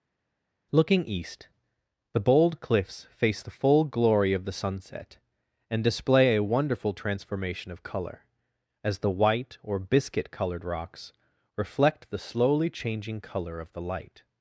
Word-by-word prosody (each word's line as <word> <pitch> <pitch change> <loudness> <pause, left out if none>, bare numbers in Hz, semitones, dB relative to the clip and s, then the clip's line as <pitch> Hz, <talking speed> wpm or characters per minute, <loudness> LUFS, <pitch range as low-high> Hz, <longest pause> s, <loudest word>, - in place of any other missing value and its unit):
Looking 165 +4 +5
east, 90 -6 -8 0.6
the 115 - +1
bold 155 +9 +5
cliffs 100 -6 -1
face 110 -4 0
the - - -14
full 145 +3 +5
glory 110 -7 +3
of 95 -1 -1
the 100 - -6
sunset, 95 0 -8 0.5
and 110 0 -1
display 130 +1 +5
a 105 - +3
wonderful 120 -2 0
transformation 100 -1 -5
of - - -14
colour, - - -8 0.6
as 105 -2 -2
the 105 - 0
white 110 +6 +1
or 100 -2 -3
biscuit 130 +9 0
coloured 90 -3 -5
rocks 85 -1 -8 0.4
reflect 140 +9 +1
the - - -5
slowly 145 +7 +1
changing 110 -5 -6
colour 85 -5 -7
of 80 - -15
the 85 - -10
light. 90 +2 -9
105 Hz, 140 wpm, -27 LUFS, 95-130 Hz, 0.6 s, Looking